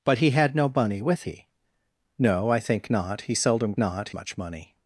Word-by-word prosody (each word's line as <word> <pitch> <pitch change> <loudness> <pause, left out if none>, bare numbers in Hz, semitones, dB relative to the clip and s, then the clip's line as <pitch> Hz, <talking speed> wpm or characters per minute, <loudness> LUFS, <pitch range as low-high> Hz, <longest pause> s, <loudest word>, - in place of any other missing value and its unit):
"But 135 -2 +3
he 155 -2 +5
had 145 0 +3
no 145 -2 +2
money 105 -7 0
with 175 +1 0
he?" - - -12 0.7
"No, 110 -3 +2
I 120 0 +3
think 110 -1 -3
not. 105 -3 -2
He 120 - -4
seldom 115 -3 +1
not 105 -3 -2
much - - -10
money." 85 -2 -11
115 Hz, 200 wpm, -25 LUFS, 100-135 Hz, 0.7 s, he